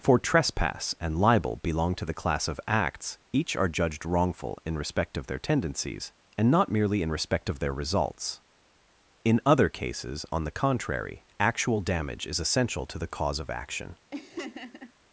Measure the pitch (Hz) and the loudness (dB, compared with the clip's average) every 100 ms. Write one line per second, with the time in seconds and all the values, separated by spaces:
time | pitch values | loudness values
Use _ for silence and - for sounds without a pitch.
0 | - 123 - 165 - - 80 - - - | 6 4 6 2 2 0 -2 -2 -8 -4
1 | 82 80 104 113 65 57 87 80 85 90 | -2 4 6 6 2 -4 -2 2 0 0
2 | 80 80 - 76 - 73 - 110 78 - | -4 -2 -2 0 -2 -6 -2 0 0 -4
3 | - - _ - 165 - 92 76 85 73 | -12 -14 _ -2 0 0 0 2 0 0
4 | 82 87 90 87 60 50 82 78 73 - | 0 2 2 0 -6 -6 -4 -4 -2 -2
5 | 85 - 65 65 - 151 82 69 73 50 | -2 -4 -6 -6 0 0 0 -4 -6 -8
6 | - _ _ - 110 165 196 107 104 104 | -12 _ _ 2 4 6 4 2 2 2
7 | 80 78 - 82 - 73 71 67 73 95 | 0 -2 0 -2 -2 -2 -2 -2 -2 0
8 | 76 - - - _ _ _ _ _ _ | 0 -4 -10 -10 _ _ _ _ _ _
9 | _ _ 110 113 139 147 90 - 64 58 | _ _ 2 4 6 6 4 2 -6 -6
10 | 58 73 - 80 76 - 139 127 - 65 | -8 -8 -4 -4 -4 -2 0 0 -2 -4
11 | 50 - _ - 104 - - 110 92 85 | -6 -12 _ 0 0 2 0 0 0 -2
12 | 71 58 - 85 80 131 123 - 67 80 | -2 -8 -6 -4 0 0 0 -2 -6 -6
13 | 80 - 73 73 67 60 - - 50 - | -8 -2 -2 -2 -6 -8 -6 -8 -10 -16
14 | _ 294 - - 269 247 240 - 247 _ | _ -14 -10 -10 -10 -10 -16 -16 -20 _
15 | _ | _